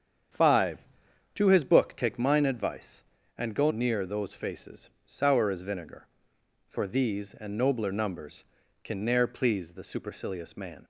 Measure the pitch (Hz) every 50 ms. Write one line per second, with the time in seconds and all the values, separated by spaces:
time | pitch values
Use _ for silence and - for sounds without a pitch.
0 | _ _ _ _ _ _ _ - 170 151 131 113 98 87 80 - - - _ _
1 | _ _ _ _ _ _ _ - 208 196 190 180 139 - 175 139 - - - -
2 | 131 113 - - 120 135 147 151 147 139 131 113 104 87 71 67 - - - -
3 | _ _ _ _ _ _ _ - 123 117 104 - 143 156 107 110 123 123 117 104
4 | 95 90 104 107 104 95 - - - 101 87 - - - - - - - _ _
5 | _ - - - 147 143 139 123 110 101 95 87 90 95 101 90 82 73 - -
6 | - _ _ _ _ _ _ _ _ _ _ _ _ _ - 123 104 95 101 135
7 | 131 117 101 101 101 - - - 110 104 101 107 123 139 131 117 107 98 95 107
8 | 110 101 90 78 76 73 - - - _ _ _ _ _ _ _ _ - 110 95
9 | 104 117 123 123 123 120 123 - 131 123 107 98 87 82 87 95 90 - - 117
10 | - 107 - - - 104 95 87 82 - - - 98 90 80 - -